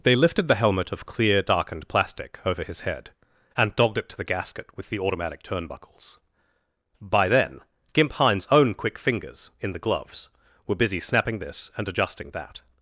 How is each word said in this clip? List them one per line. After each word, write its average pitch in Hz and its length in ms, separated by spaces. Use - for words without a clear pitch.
They 123 120
lifted 165 320
the 139 80
helmet 98 360
of - 140
clear, 101 360
darkened 90 460
plastic - 580
over 90 180
his 87 180
head, 73 300
and 107 180
dogged 113 240
it 107 120
to - 60
the 98 80
gasket 92 420
with - 140
the 104 100
automatic 85 420
turnbuckles. - 760
By 98 280
then, 92 320
Gimp 151 220
Hines' 107 360
own 139 240
quick - 240
fingers, 98 520
in 98 120
the 85 60
gloves, - 500
were 104 80
busy 95 240
snapping 113 400
this - 360
and 101 120
adjusting 92 420
that. - 300